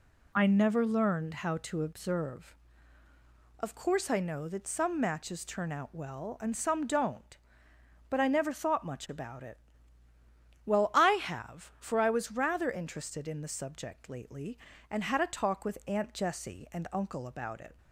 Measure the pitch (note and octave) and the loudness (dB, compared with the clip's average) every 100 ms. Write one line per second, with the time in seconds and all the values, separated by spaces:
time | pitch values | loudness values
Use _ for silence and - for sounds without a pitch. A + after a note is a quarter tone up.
0 | _ _ - G3+ G3 G3 G#3+ A3+ A3+ A3 | _ _ -2 4 6 8 6 4 2 4
1 | G#3+ E3+ D#3+ D3+ F3 D#3+ - E3 D#3 - | 4 2 -2 -4 -2 -2 -2 -2 -2 -4
2 | F#3 F3+ D3 B2+ - - - - - - | -2 0 -2 -6 -16 -20 -20 -20 -20 -20
3 | - - - - - - A3 - - F#4+ | -20 -20 -20 -20 -20 -10 -10 -4 2 2
4 | - G#3+ F3 D3 D#3 G3 - - E4+ E4 | 2 0 0 -2 -4 -6 -6 -2 0 2
5 | G#3 D#3 - F3 - - E3+ C#3+ C3+ E3 | 0 0 -6 -10 -8 -6 -4 -4 -8 -10
6 | C#3 C3+ F#3+ - A3 A3+ D#4+ D#4+ C#4 D4 | -10 -8 -10 -4 -4 0 0 0 2 2
7 | A#3 G#2 - - _ - - - - - | 2 -2 -16 -20 _ -20 -20 -20 -20 -20
8 | - C4 C4+ D4 D4+ C4 D#4+ D#4 E3+ C3+ | -4 2 4 4 2 0 0 0 -2 -8
9 | - D3 A#2+ B2+ A#2+ - _ - - - | -8 -10 -10 -10 -12 -14 _ -20 -20 -20
10 | - _ - _ - - - G#3 G#3 C#4 | -20 _ -20 _ -20 -12 4 4 6 8
11 | E4+ G4+ C#4 C3 - - - - - A3+ | 8 6 0 -6 -8 -14 -20 -18 0 4
12 | A3+ A#3 A#3 G#3+ C#4 F4 D#4 F3+ E3 D3+ | 4 2 0 0 0 2 -2 -2 -6 -8
13 | - D#3 D3+ D3+ D3+ - C#3 D#3+ B2 - | -8 -8 -6 -6 -8 -8 -8 -8 -12 -12
14 | - B2+ - C#3 D#3+ B3+ - - - G#3+ | -12 -12 -10 -10 -8 -10 -16 -20 -6 -4
15 | G3 C4+ F4 - G3+ F#3+ G#3+ - - G3+ | 0 2 0 0 0 0 -4 -8 -4 -2
16 | G#3+ - F#3 - - F2+ - F3 E3 F#3+ | -2 -2 -2 -2 -10 -12 -10 -8 -4 -4
17 | G3 D3 B2 B2+ A#2 A2 - - _ | -4 -6 -8 -8 -8 -8 -14 -20 _